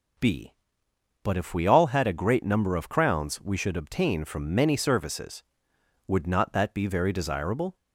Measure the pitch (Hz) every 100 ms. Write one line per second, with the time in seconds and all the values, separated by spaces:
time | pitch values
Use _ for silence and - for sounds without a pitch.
0 | _ _ 123 69 - _ _ _ _ _
1 | _ _ 107 90 - 87 87 139 165 139
2 | 117 85 92 127 - 104 98 87 - -
3 | 160 82 76 - 98 98 104 82 76 -
4 | 185 82 78 - 73 98 156 143 - 117
5 | 76 - - - _ _ _ _ _ _
6 | - 95 80 90 - 101 104 104 98 90
7 | 95 95 78 71 78 123 185 - _